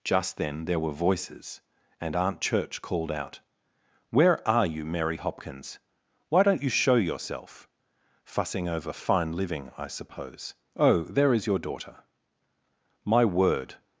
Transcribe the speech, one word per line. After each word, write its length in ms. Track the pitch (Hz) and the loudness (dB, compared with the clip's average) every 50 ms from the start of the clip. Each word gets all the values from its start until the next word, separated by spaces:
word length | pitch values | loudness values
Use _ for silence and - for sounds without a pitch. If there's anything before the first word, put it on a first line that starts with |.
| _ | _
Just 340 | - 92 92 92 - - | 2 0 0 0 -2 -6
then 280 | - 87 73 73 78 82 | -4 -4 -4 -4 -6 -4
there 140 | 85 87 82 | -2 -2 0
were 120 | 80 80 | 0 -2
voices, 680 | 73 73 87 90 98 87 - - - - - - - - _ _ _ _ _ _ _ _ | -2 2 2 2 2 2 -2 -12 -14 -16 -16 -16 -18 -18 _ _ _ _ _ _ _ _
and 160 | 87 80 76 | -6 -2 0
Aunt 260 | 87 92 95 92 - | 0 0 0 -2 -4
Church 400 | - - 120 104 80 - - - | -4 0 0 0 0 -2 -8 -12
called 300 | - - 95 85 82 78 | -6 -4 -4 -4 -2 -4
out: 280 | 78 73 71 - - - _ _ _ _ _ _ _ _ _ _ _ _ _ _ | -4 -6 -6 -8 -12 -20 _ _ _ _ _ _ _ _ _ _ _ _ _ _
"Where 360 | - 123 165 185 170 - - | 4 4 6 6 4 2 2
are 180 | - 113 120 104 | 2 2 4 2
you, 200 | 85 78 78 76 | 2 0 -4 -6
Mary 320 | 80 85 85 82 80 82 | -4 -2 0 0 0 -2
Hopkins? 640 | 80 - 90 - - - - 67 67 69 - - - _ _ _ _ _ _ _ _ _ _ | -2 -4 -6 -6 -6 -12 -12 -12 -12 -14 -16 -18 -18 _ _ _ _ _ _ _ _ _ _
Why 140 | 151 180 202 | 2 4 4
don't 200 | 202 196 139 139 | 4 2 2 -2
you 60 | 131 | -2
show 260 | - - - 135 127 | 0 2 2 4 4
yourself? 720 | 120 98 82 71 67 - - 73 65 - - - - - _ _ _ _ _ _ _ _ _ _ _ _ | 4 4 0 -2 -6 -8 -8 -8 -8 -10 -14 -20 -20 -20 _ _ _ _ _ _ _ _ _ _ _ _
Fussing 460 | - - - 95 - - 101 90 87 | -6 -4 -4 -2 -2 -4 -4 -2 -2
over 240 | 85 82 80 80 - | -4 -4 -4 -6 -10
fine 400 | - - - 104 90 82 80 82 | -6 0 2 2 2 2 0 -2
living, 380 | 87 98 87 85 73 69 64 - | -4 -2 -4 -4 -6 -8 -12 -10
I 100 | - 73 | -10 -10
suppose. 680 | 71 - - - - - - 69 65 - - - - - _ _ _ _ | -10 -10 -12 -14 -12 -10 -10 -10 -10 -12 -14 -16 -16 -16 _ _ _ _
Oh, 280 | - 156 135 104 85 80 | 2 4 4 4 4 0
there 300 | - 98 135 143 139 123 | 0 0 2 2 4 2
is 120 | 113 - | 2 2
your 140 | 107 98 90 | 0 -2 0
daughter. 380 | 80 78 69 - - - - - _ _ _ _ _ _ _ _ _ _ _ _ _ _ _ _ _ _ _ _ _ | -2 -4 -8 -8 -10 -14 -16 -20 _ _ _ _ _ _ _ _ _ _ _ _ _ _ _ _ _ _ _ _ _
My 220 | 104 110 120 123 | 2 4 6 6
word! 500 | 104 87 90 95 90 78 67 65 - - - _ _ _ _ | 6 4 4 4 4 4 2 -2 -10 -16 -20 _ _ _ _